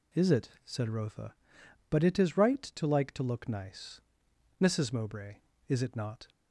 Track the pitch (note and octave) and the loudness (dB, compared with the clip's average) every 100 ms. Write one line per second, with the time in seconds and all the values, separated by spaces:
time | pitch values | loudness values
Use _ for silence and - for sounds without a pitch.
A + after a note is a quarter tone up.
0 | _ D#3+ F#3 C3 - - - - A2+ A2 | _ 0 4 4 0 -20 -12 -4 -2 -2
1 | G#2+ - A2 _ _ - - _ _ D3+ | -6 -8 -16 _ _ -20 -20 _ _ 2
2 | F3+ F3 F3+ F#3 G#3+ C#4 - - D3+ D3 | 4 4 2 4 4 4 -6 -4 2 2
3 | C#3 - B2+ A#2+ - G#2 F#2+ - - - | 0 -4 -4 -4 -4 -6 -8 -16 -20 -20
4 | _ _ _ _ _ _ F#3 F3+ C3 B2 | _ _ _ _ _ _ 0 2 -2 -4
5 | G#2+ G#2+ G2+ G2+ _ _ _ C3 B2+ A#2 | -6 -10 -14 -18 _ _ _ -2 -2 -4
6 | G#2 A2+ - _ _ | -8 -10 -20 _ _